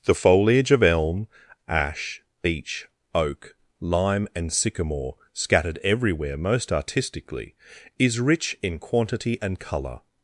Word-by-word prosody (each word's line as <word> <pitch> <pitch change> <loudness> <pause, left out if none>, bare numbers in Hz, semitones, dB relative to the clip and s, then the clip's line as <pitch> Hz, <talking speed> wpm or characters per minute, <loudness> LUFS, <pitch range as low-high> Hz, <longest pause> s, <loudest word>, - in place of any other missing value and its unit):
The - - +5
foliage 115 +9 +5
of 140 - +7
elm, 85 +6 +3 0.4
ash, - - -2 0.2
beech, 80 -5 -3 0.3
oak, 75 -4 -2 0.3
lime, 95 +4 0
and 85 -2 -5
sycamore, 80 - -1 0.2
scattered 85 -1 +2
everywhere 90 - 0
most 110 +8 -1
artistically, - - -4 0.4
is 120 -2 +3
rich 155 +6 +1
in 85 -6 -4
quantity 120 0 -1
and 95 -3 -4
colour. 65 -6 -7
90 Hz, 115 wpm, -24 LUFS, 80-115 Hz, 0.4 s, of